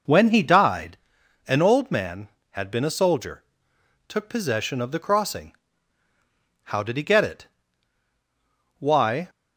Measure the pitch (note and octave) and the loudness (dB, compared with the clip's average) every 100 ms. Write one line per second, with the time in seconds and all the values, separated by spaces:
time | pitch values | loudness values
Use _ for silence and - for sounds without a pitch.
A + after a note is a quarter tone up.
0 | - D#3+ A3+ A3 C#3 F3 E3 F2 D#2+ - | 4 4 6 2 4 4 4 -2 -10 -20
1 | _ _ _ _ - C3+ F#3 B3+ C4 C3 | _ _ _ _ -2 2 4 2 2 -4
2 | F#2 F2+ G#2+ _ _ - G2 A#2 D3 - | -4 -10 -16 _ _ -10 -6 -4 -4 0
3 | F#3+ D3+ F2+ D2+ _ _ _ _ _ _ | 0 0 -6 -14 _ _ _ _ _ _
4 | _ G#3+ - A#3+ E3 A2 - C3 A#2+ E3 | _ -10 -6 -6 -2 -2 -4 -6 -6 -6
5 | - G#3 G3+ F2 D#2 _ _ _ _ _ | -2 -2 -2 -10 -14 _ _ _ _ _
6 | _ _ _ _ _ _ - G#2 G#2 B2 | _ _ _ _ _ _ -8 -6 -6 -8
7 | D3+ G#3 A#2+ - - _ _ _ _ _ | 0 0 0 -8 -20 _ _ _ _ _
8 | _ _ _ _ _ _ _ _ C#3+ D3+ | _ _ _ _ _ _ _ _ 0 2
9 | A2 B2+ F3+ _ _ | 2 -2 -8 _ _